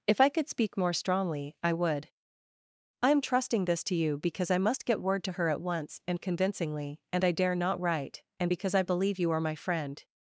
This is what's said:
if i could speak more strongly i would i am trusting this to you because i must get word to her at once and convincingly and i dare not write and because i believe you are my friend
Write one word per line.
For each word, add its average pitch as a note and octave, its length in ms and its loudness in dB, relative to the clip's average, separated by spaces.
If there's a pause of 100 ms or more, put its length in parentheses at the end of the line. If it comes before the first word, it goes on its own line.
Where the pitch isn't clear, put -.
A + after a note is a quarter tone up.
if G#3+ 120 4
i C#4 100 8
could D4+ 200 -2
speak - 280 0
more F3+ 160 2
strongly E3 680 -2
i E3+ 120 0
would E3 360 0 (920)
i C4 80 4
am D4 100 6
trusting B3 440 0
this E3+ 200 0
to F3+ 100 0
you D#3 220 2
because E3+ 340 -2
i F3+ 60 2
must G3+ 280 0
get A3+ 160 0
word F#3+ 220 -2
to F#3 100 -4
her E3+ 160 0
at D3+ 120 0
once E3+ 460 -6
and F3 140 -2
convincingly D#3 800 -2 (100)
and F#3 120 0
i F3+ 80 4
dare F3+ 240 0
not F3+ 240 0
write E3 440 -4 (160)
and F3 120 0
because F3+ 260 -2
i F#3+ 80 4
believe F#3 360 0
you E3+ 120 2
are D#3+ 100 0
my D#3 140 -2
friend D#3 480 -4 (200)